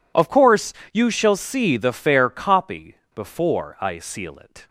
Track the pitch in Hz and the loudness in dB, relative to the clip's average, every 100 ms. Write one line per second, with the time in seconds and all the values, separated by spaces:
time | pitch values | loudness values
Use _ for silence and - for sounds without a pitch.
0 | _ - 156 277 254 208 - - - 208 | _ -2 2 4 4 4 -2 -16 -8 -2
1 | 240 - 214 202 - 269 214 120 127 - | -2 2 0 0 -4 -4 -2 0 -2 -2
2 | 156 139 123 - - 190 - 85 80 _ | 0 2 2 -2 0 0 0 -16 -16 _
3 | _ - 101 - 170 104 76 - 95 85 | _ -14 -12 -4 -2 -2 -6 -8 -8 -8
4 | - - 85 69 - - - | -12 -12 -12 -14 -20 -20 -20